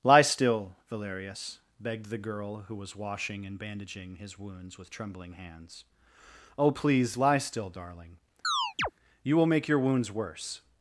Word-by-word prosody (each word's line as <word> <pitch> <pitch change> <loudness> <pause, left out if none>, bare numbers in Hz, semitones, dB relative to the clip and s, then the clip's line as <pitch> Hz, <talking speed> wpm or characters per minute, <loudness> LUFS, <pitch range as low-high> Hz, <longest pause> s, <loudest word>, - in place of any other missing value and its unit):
'Lie 145 +3 +11
still, 115 -10 +2
Valerius,' 95 -3 -8 0.2
begged 110 -1 -6
the 115 +2 -6
girl 105 0 -8
who 110 +3 -11
was 100 -2 -11
washing 100 0 -6
and 100 0 -11
bandaging 100 -3 -10
his 100 0 -15
wounds 95 -2 -14
with 90 -1 -17
trembling 90 -5 -11
hands. 85 -2 -17 0.7
'Oh, 145 +1 +6
please 135 -4 +2
lie 140 +2 +6
still, 135 -8 -4
darling! 85 -1 -15 1.0
You 150 +4 +3
will 165 - +7
make 160 -2 +3
your 150 -1 +4
wounds 130 -4 +2
worse. 100 -7 -6
105 Hz, 150 wpm, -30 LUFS, 95-125 Hz, 1.0 s, Lie